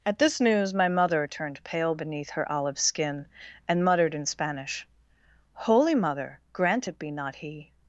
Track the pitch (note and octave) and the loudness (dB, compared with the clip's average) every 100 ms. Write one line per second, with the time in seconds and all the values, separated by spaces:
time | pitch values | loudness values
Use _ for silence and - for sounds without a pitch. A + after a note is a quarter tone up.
0 | G#3 G#3 D4+ - A#3+ G#3+ G3 F#3+ F3+ F3+ | -4 2 2 4 2 4 2 2 2 4
1 | F3+ D#3+ D3 - D3+ C#3 - E3+ E3 D#3+ | 2 2 -2 -6 -8 -8 -6 -2 -2 -2
2 | D#3 D3+ C#3+ - - D3 C#3+ C#3 - - | -4 -6 -6 -6 -2 -2 -2 -2 -2 0
3 | D3+ C#3+ C#3+ - - - - F3 F3+ F3 | -4 -4 -12 -20 -20 -12 0 2 4 4
4 | E3 D3+ C#3+ - D#3 C#3+ C3+ - - _ | 4 0 -6 -4 -4 -4 -8 -12 -12 _
5 | _ _ _ _ _ - - A3+ D#4+ D4 | _ _ _ _ _ -8 4 4 6 2
6 | E3 C#3 C3 C#3 _ - F3 A#3 G3 E3 | 2 -2 -6 -12 _ -2 0 0 -4 -8
7 | D3+ D3 C#3 - D3+ D3+ D3 _ | -8 -6 -8 -8 -14 -14 -18 _